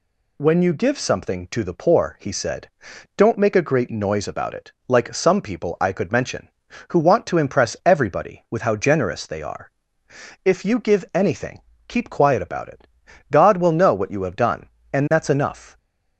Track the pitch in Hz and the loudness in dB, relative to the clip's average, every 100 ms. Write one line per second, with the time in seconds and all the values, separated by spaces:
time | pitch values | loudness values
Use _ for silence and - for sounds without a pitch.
0 | _ _ _ _ 143 170 180 165 247 285 | _ _ _ _ 2 4 2 2 0 -2
1 | - 101 - 92 90 120 92 87 - 151 | -2 -2 -2 -8 -6 -4 -4 -2 2 2
2 | 76 - 104 - 80 - - _ - - | 2 -6 -10 -8 -8 -8 -14 _ -20 -20
3 | - - 208 196 202 202 151 131 123 110 | -20 -2 -2 0 0 0 0 -2 -2 -4
4 | 101 104 95 - 57 55 - _ - 123 | -2 -4 -4 -8 -8 -10 -16 _ 0 0
5 | - - 165 196 - 85 90 - 95 - | 0 -2 0 0 -4 -8 -8 -4 -4 -4
6 | 90 120 127 - _ _ _ - - 175 | -2 -2 -2 -10 _ _ _ -20 -2 2
7 | 160 226 - 170 139 143 117 - 175 175 | 4 2 2 -2 2 2 0 2 2 4
8 | 107 85 - - _ 113 117 107 120 160 | 2 -4 -10 -16 _ -4 -2 0 0 0
9 | 101 - - 80 69 50 - _ _ _ | 0 -6 -10 -10 -10 -12 -16 _ _ _
10 | _ - - - 190 185 190 240 220 208 | _ -20 -20 -2 0 0 0 -2 2 0
11 | - 165 196 117 - - _ _ - 240 | 0 0 0 -2 -10 -14 _ _ -6 -6
12 | - - 143 117 85 67 - - _ _ | -6 0 2 2 -4 -10 -12 -18 _ _
13 | _ - _ 147 185 185 175 160 180 101 | _ -20 _ 6 6 6 2 4 2 2
14 | 98 98 90 95 117 82 - _ _ 139 | -4 -4 -6 0 -2 -2 -10 _ _ -2
15 | 147 160 - 139 135 - - _ _ _ | 0 0 2 0 -2 -6 -20 _ _ _
16 | _ | _